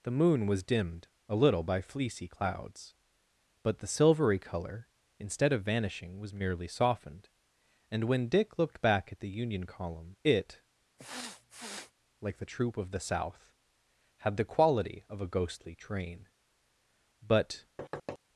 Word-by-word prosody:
The 120 - -4
moon 145 -5 +5
was 100 -2 +1
dimmed 90 -6 -1 0.2
a 105 - -1
little 120 - +6
by 95 +3 0
fleecy 115 -3 -5
clouds, 80 - -6 0.7
but 110 - 0
the 105 - -10
silvery 150 -7 +6
color, 100 +6 -8 0.3
instead 140 +8 +2
of 120 -8 0
vanishing 100 -4 -2
was 105 -1 -10
merely 90 -3 -3
softened, 115 -12 0 0.6
and 110 +1 -1
when 125 -1 +2
Dick 205 - +3
looked 165 -2 0
back 105 -5 +4
at 100 - -14
the 105 -3 -8
Union 100 -2 -4
column 85 0 -11
it, - - +3 1.6
like - - -5
the - - -9
troop 120 -2 -3
of 100 -4 -5
the 95 -1 -5
South, - - -5 0.6
had 105 -1 -1
the 115 - +2
quality 150 -3 +3
of 105 -1 -9
a - - -3
ghostly 90 -2 -4
train. 90 -2 -8 0.9
But - - +2
105 Hz, 140 wpm, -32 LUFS, 95-120 Hz, 1.6 s, little